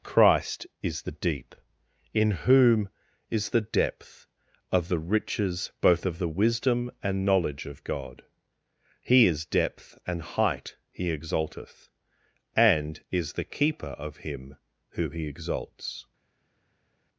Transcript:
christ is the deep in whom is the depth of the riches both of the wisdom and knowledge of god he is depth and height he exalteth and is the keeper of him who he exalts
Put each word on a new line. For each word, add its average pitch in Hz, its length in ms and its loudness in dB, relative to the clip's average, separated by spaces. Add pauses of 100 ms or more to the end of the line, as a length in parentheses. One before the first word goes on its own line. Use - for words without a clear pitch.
christ - 640 2 (140)
is 82 220 -4
the 90 80 -4
deep 78 440 -4 (580)
in 107 180 2
whom 117 580 4 (400)
is 107 200 -2
the 117 120 2
depth - 640 -4 (440)
of 90 160 2
the 90 120 0
riches 92 800 -2
both 90 240 4
of 85 140 -4
the 87 100 0
wisdom 120 640 0 (120)
and 98 220 -2
knowledge 82 420 0
of 71 160 -10
god 67 400 -6 (760)
he 127 260 6
is 80 180 0
depth - 600 -4
and 85 160 -4
height 80 540 -2 (140)
he 87 200 -4
exalteth 80 800 -6 (680)
and 80 460 2 (100)
is 87 220 -2
the 82 120 -6
keeper 76 540 -4
of 76 200 -8
him 69 380 -10 (340)
who 82 180 -2
he 78 180 -6
exalts 73 800 -8 (1120)